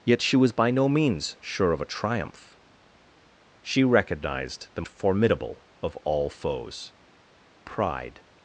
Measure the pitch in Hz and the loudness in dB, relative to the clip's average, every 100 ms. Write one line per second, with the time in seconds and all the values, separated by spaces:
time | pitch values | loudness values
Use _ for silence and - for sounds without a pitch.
0 | - 120 - 135 127 117 117 127 139 147 | 2 2 4 4 4 4 2 2 2 2
1 | 151 82 - - - - 92 78 73 - | 2 0 -6 -12 -12 0 0 0 -4 -4
2 | 104 117 76 - - - _ _ _ _ | -4 -4 -6 -12 -20 -20 _ _ _ _
3 | _ _ _ _ _ _ - 135 131 117 | _ _ _ _ _ _ -2 2 6 4
4 | 95 80 76 67 65 - - - 87 - | 4 -4 -4 -6 -8 -12 -12 -10 -12 -2
5 | 98 95 110 - 58 - _ _ 85 - | 0 2 2 2 -2 -12 _ _ -8 -6
6 | - 76 71 - 78 65 58 - - _ | -4 -2 -2 -4 -6 -6 -10 -14 -18 _
7 | _ _ _ _ _ _ - - 95 67 | _ _ _ _ _ _ -12 -4 -4 -4
8 | 62 - _ _ | -10 -16 _ _